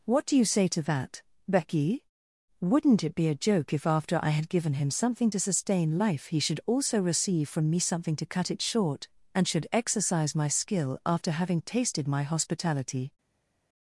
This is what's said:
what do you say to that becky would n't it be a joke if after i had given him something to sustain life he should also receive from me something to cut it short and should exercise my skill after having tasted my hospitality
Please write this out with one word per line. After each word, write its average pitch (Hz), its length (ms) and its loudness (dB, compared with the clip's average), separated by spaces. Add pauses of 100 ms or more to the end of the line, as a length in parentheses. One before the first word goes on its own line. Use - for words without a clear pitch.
what 262 200 0
do - 100 0
you 247 100 6
say 190 240 2
to - 140 -2
that 143 380 -2 (260)
becky 180 580 0 (540)
would 233 280 2
n't 233 160 6
it 156 100 -2
be 165 140 0
a 151 80 2
joke 180 360 0
if 147 140 -2
after 156 360 0
i 156 80 0
had 151 180 0
given 165 280 0
him 139 160 0
something 233 380 0
to 190 100 -2
sustain 175 580 0
life 190 300 0
he 160 100 -2
should 151 300 0
also 240 340 0
receive 170 480 0
from 156 180 0
me 170 120 2
something 170 380 -2
to 160 80 -6
cut - 260 -4
it - 100 -4
short 175 460 -2 (260)
and 185 140 2
should 156 240 -2
exercise 175 640 0
my 151 120 0
skill 147 560 -2
after 170 280 0
having 170 300 0
tasted 214 440 -2
my 143 160 0
hospitality 143 920 -4 (720)